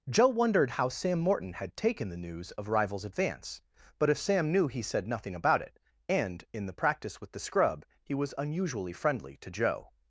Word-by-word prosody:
Joe 235 - +8
wondered 230 - +4
how 125 - +1
Sam 180 +6 0
Morton 165 - +1
had 95 0 -8
taken 220 - 0
the 85 - -9
news 85 +1 -9
of 105 - -9
rival's 105 -2 +1
advance, 95 -2 -3 0.4
but 150 - +4
if 150 - +5
Sam 185 -6 +2
knew 185 -2 +5
he 125 -2 -5
said 100 -2 -2
nothing 105 -5 -4
about 85 - +4
it, - - -14 0.3
and 90 -1 0
in 105 -3 -5
the 95 - -7
practice - - -1
with - - -14
the - - -8
scrub - - +2 0.2
he 140 - -4
was 140 0 -2
unusually 145 - -3
friendly 70 -4 -1
to - - -13
Joe. - - -1
120 Hz, 200 wpm, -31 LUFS, -, 0.4 s, Joe